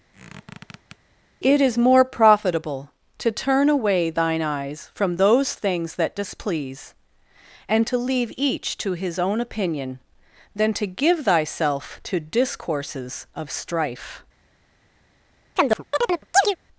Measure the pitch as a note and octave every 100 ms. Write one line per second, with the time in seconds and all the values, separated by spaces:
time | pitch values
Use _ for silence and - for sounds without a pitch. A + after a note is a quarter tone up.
0 | _ G2+ - - - - - - _ -
1 | _ _ _ _ C4 C#4+ C4+ A#3 B3 C4
2 | B3+ - A3 G#3 F#3+ E3 D#3 C3+ C#3+ _
3 | _ - A3+ G#3 - C4+ C#4+ C#4+ G#3+ F#3
4 | E3 D#3+ E3 D#3+ D#3 D3 C#3 D3 - -
5 | F#3+ F3 G3 B3+ C#4 - G3+ F3 E3 -
6 | E3 - G3+ - A3+ E3 C3+ C3+ - _
7 | _ _ _ _ - - - A3 A3+ B3
8 | B3+ B3+ A#3 - C#4 F#3+ - - G3+ E3+
9 | F#3 E3 F#3 G#3+ A#3 G#3+ F3+ D3+ C3 C3
10 | _ _ _ _ - G3+ G#3+ G#3 G3+ F#3
11 | D4 F4 A#3+ E3+ D#3 - D3+ C#3 - -
12 | - F3 D#3 A3+ B3+ - - D3 C#3 C#3
13 | B2+ - - - D3+ - - E3+ D3+ B2
14 | - - _ _ _ _ _ _ _ _
15 | _ _ _ _ _ - C4+ - - C#5+
16 | A#4+ F4 - G5+ C5 F#4 _